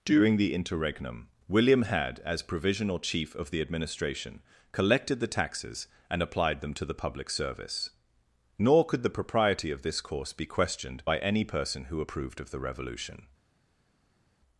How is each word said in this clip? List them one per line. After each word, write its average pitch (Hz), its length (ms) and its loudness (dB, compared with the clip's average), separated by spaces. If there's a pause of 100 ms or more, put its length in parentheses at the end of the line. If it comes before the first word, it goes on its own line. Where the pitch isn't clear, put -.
During 104 340 6
the 95 180 4
interregnum, 73 720 -4 (180)
William 120 360 6
had, 76 380 -2
as 82 200 -4
provisional 95 560 0
chief - 380 -4
of - 160 -6
the 80 100 0
administration, 78 800 -4 (300)
collected 120 480 2
the 117 80 0
taxes - 600 -4 (220)
and 87 140 0
applied 80 380 0
them 73 140 -6
to 78 100 -6
the 71 100 -6
public 67 340 -6
service; - 640 -6 (640)
nor 147 280 8
could 131 180 -2
the 110 140 0
propriety 104 540 2
of 69 100 -4
this 80 180 -2
course 69 320 -6
be 78 140 -6
questioned 65 600 -2
by 80 180 2
any 104 260 2
person 69 400 -4
who 78 160 -4
approved 71 400 -6
of 69 100 -10
the 69 100 -8
Revolution. 65 680 -8 (1300)